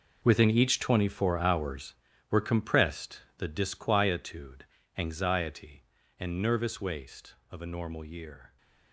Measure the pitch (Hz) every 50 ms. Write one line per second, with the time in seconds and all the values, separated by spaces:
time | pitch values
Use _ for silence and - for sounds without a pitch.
0 | _ _ _ _ _ 123 107 - 117 110 110 117 127 127 - - - - 127 110
1 | 101 98 - - 101 92 87 82 85 92 90 80 76 71 69 71 - - - _
2 | _ _ _ _ _ _ 104 107 - - 120 110 107 - - 139 98 76 - -
3 | - - - - - _ _ - 92 78 76 95 98 - - - - - 107 101
4 | 104 101 87 82 - - - 80 71 67 67 69 - _ _ _ _ _ _ -
5 | 87 82 78 82 92 90 92 90 85 78 76 - - 78 71 - _ _ _ _
6 | _ _ _ _ 92 90 87 90 98 117 120 110 117 110 - - 101 92 82 73
7 | 67 69 - - - - - _ _ _ - 82 85 85 85 87 85 82 80 80
8 | 80 78 82 85 80 78 71 69 - - _ _ _ _ _ _ _ _